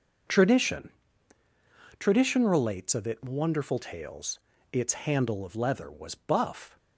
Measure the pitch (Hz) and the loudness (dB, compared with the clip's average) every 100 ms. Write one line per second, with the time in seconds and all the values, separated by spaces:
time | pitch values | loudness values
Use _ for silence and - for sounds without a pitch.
0 | _ _ _ - 185 254 - 143 - _ | _ _ _ 4 6 6 2 -6 -12 _
1 | _ _ _ _ _ _ _ _ - - | _ _ _ _ _ _ _ _ -20 -2
2 | - 202 262 262 226 170 117 95 - 117 | 2 4 4 2 4 4 2 -4 -4 -4
3 | 107 110 127 135 160 151 135 127 - 85 | -4 -8 -6 -4 -2 -2 -2 -6 -6 -12
4 | 73 73 - - _ _ _ 127 120 - | -12 -10 -10 -12 _ _ _ -4 -2 -4
5 | - 139 120 101 92 107 120 135 71 76 | -2 0 0 -4 -8 -4 -2 -4 -8 -14
6 | 82 - - 185 214 - - _ _ | -14 -14 -2 0 0 -6 -18 _ _